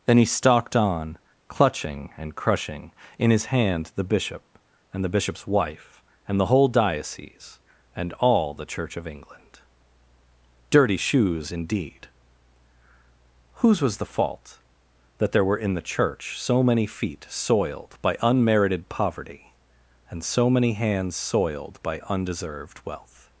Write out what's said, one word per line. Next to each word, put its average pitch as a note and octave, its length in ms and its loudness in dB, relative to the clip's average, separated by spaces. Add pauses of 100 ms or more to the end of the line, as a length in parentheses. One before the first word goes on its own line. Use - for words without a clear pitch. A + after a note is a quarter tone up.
Then A#2+ 120 6
he A#2+ 80 8
stalked A#2 500 2
on, E2+ 420 0 (300)
clutching D#2 680 0
and D#2 180 -10
crushing D#2 560 -4 (280)
in A#2 120 4
his A2 140 2
hand F#2+ 500 0
the G2 80 -2
bishop, F#2 560 -4 (340)
and F#2+ 100 -4
the F#2 120 -2
bishop's - 320 -2
wife, F2+ 560 -4 (240)
and G2+ 120 0
the F#2+ 80 2
whole C3+ 200 4
diocese, F2+ 920 -4 (360)
and F2+ 180 -4
all F#2 400 2
the D#2 120 -10
Church - 320 -10
of E2+ 100 -10
England. - 520 -18 (1080)
Dirty B2 280 6
shoes, E2+ 540 0
indeed! E2+ 580 -6 (1500)
Whose G#3+ 260 4
was A#2+ 160 0
the - 80 -4
fault - 540 -6 (600)
that G#2 140 0
there G2+ 120 4
were G2 120 2
in G#2 180 -2
the E2+ 80 -4
church - 560 -4
so B2+ 240 0
many A#2 240 2
feet - 420 -8
soiled - 720 -2
by F2+ 200 0
unmerited A2 680 2
poverty, - 680 -6 (540)
and E2+ 140 -10
so B2 260 2
many B2 240 2
hands G2+ 420 -2
soiled D#2 680 -4
by D#2+ 160 -6 (100)
undeserved E2+ 760 -6
wealth? - 420 -14 (120)